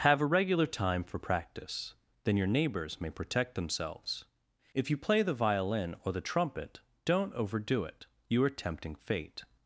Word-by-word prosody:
Have 145 -1 +8
a 150 - +4
regular 180 +1 +5
time 90 -9 0
for 90 - -7
practice; - - -3 0.3
then 105 - +3
your 100 -2 +3
neighbors 100 - +1
may 80 -2 -4
protect 125 - -1
themselves. 85 -4 -3 0.5
If 135 +2 -1
you 150 - +4
play 215 +9 +4
the 180 -6 0
violin 100 -5 +1
or 95 - 0
the 95 - -3
trumpet, 170 - -2 0.3
don't 190 +4 +2
overdo 110 +2 0
it; - - -11 0.2
you 120 +3 +5
are 140 - +4
tempting 80 - -6
Fate. - - -5
120 Hz, 170 wpm, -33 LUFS, 95-150 Hz, 0.5 s, Have